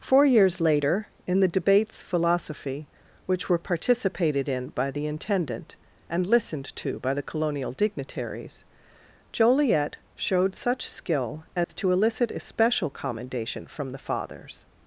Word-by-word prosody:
Four 275 +2 +6
years 200 -9 +5
later, 160 +5 +2 0.2
in 185 +2 +3
the 190 - +6
debates 195 +4 +3
philosophy, 160 -5 -1 0.4
which 185 0 -1
were 175 -2 +4
participated 175 - +1
in 125 -1 -2
by 135 +2 -1
the 145 +2 -4
Intendant 155 - -3 0.3
and 175 +2 0
listened 180 - +1
to - - -4
by 135 +2 -1
the 145 - -3
colonial 150 -5 -2
dignitaries, 170 -4 -4 0.7
Joliet 235 - +3 0.2
showed 190 0 +1
such 245 +1 -1
skill 150 -1 -3
as 175 -1 -1
to 185 -3 +1
elicit 220 +5 +2
especial 225 - +1
commendation 125 -3 -5
from 140 -4 -7
the 135 - -7
Fathers. - - -6
170 Hz, 135 wpm, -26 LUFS, 145-200 Hz, 0.7 s, Four